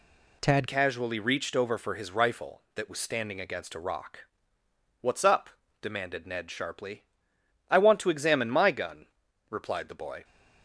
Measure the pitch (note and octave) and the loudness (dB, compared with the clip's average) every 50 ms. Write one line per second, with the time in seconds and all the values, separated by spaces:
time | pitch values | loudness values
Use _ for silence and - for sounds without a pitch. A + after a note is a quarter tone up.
0 | _ _ _ _ _ _ _ _ - - C#3+ C#3 C3 - - C#3 C#3 C#3 A#2+ B2 | _ _ _ _ _ _ _ _ 0 2 2 2 0 0 0 2 2 2 0 -2
1 | B2 A#2 A2+ A2 G2+ A#2+ C3 C#3 - - - B2+ B2 A#2 A#2+ G#2 - G#2 F#2+ G2+ | -4 -4 -4 -2 0 0 0 0 -2 -2 0 0 0 0 -2 -4 -4 -6 -6 -6
2 | G#2+ F2+ F#2 G#2+ A#2 A#2+ A#2 - E2 C#2 - - _ _ _ - - - F#3 - | -8 -6 2 2 2 2 2 -6 -12 -14 -14 -18 _ _ _ -10 -10 -8 -8 -8
3 | - - A#2+ A#2 A2 G#2 G2 F#2+ F#2 - F#2 F2+ E2+ - - F#2+ E2+ F#2 E2+ D2 | -6 -6 -4 -6 -6 -6 -8 -10 -10 -8 -8 -10 -10 -10 -14 -8 -6 -6 -6 -6
4 | - - - - - _ _ _ _ _ _ _ _ _ _ _ _ _ _ _ | -8 -14 -20 -20 -20 _ _ _ _ _ _ _ _ _ _ _ _ _ _ _
5 | - B2 A#2+ - - G3 G3 - - - _ _ _ _ _ _ - G#2+ G#2 G2+ | -2 -2 -2 4 4 4 4 4 -2 -12 _ _ _ _ _ _ -12 -10 -8 -8
6 | F#2 F2+ F2+ E2 D#2+ F#2 F2+ F2+ E2+ D#2+ - - F#2+ E2+ E2+ - G#2 G2 G#2+ - | -8 -8 -10 -12 -10 -8 -8 -8 -8 -10 -10 -8 -8 -10 -8 -12 -12 -14 -14 -14
7 | _ _ _ _ _ _ _ _ _ _ _ _ _ _ E3 F#3+ G3 G#3+ G#3+ G#3 | _ _ _ _ _ _ _ _ _ _ _ _ _ _ 6 8 10 8 8 6
8 | - F#3+ E3 D3 C#3 D#3+ D3+ C3+ A#2+ A2+ B2 D#3 F#3+ G3 C#3+ G#2+ F#2 E2 D2+ D2+ | 2 -2 -2 2 2 2 4 4 2 2 4 4 4 4 2 0 -8 -8 -8 -16
9 | D2 _ _ _ _ _ _ _ _ _ A2 G2+ - - F#2+ F2 E2+ D#2+ - - | -20 _ _ _ _ _ _ _ _ _ -8 -8 -6 -4 -6 -6 -6 -10 -12 -12
10 | D#2+ D2 C2+ D#2+ - _ _ _ _ _ _ _ | -10 -10 -10 -12 -16 _ _ _ _ _ _ _